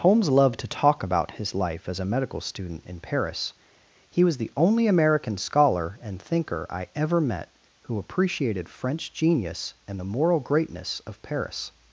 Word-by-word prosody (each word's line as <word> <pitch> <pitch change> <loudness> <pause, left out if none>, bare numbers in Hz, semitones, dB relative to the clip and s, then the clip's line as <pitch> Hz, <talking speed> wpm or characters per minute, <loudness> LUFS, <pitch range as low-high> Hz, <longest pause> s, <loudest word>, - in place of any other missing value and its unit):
Holmes 195 -3 +6
loved 135 -3 +5
to - - -7
talk 145 -4 +3
about 90 -3 0
his 105 -2 -4
life 90 -4 -3
as 90 +1 -4
a 95 - -3
medical 125 +7 -2
student 85 -5 -7
in 90 -1 -12
Paris. - - -2 0.6
He 175 - +4
was 170 -5 +4
the 115 -3 -4
only 220 +9 +5
American 155 - +4
scholar 100 - +3
and 100 -5 -9
thinker 150 - -2
I 90 +1 -6
ever 155 +3 +2
met 115 - -3 0.3
who 115 -3 -4
appreciated 130 - -1
French 140 +6 -5
genius 155 - 0
and 100 -2 -7
the 90 - -7
moral 155 - +2
greatness 150 +4 -1
of - - -14
Paris. - - -5
125 Hz, 170 wpm, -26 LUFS, -, 0.6 s, Holmes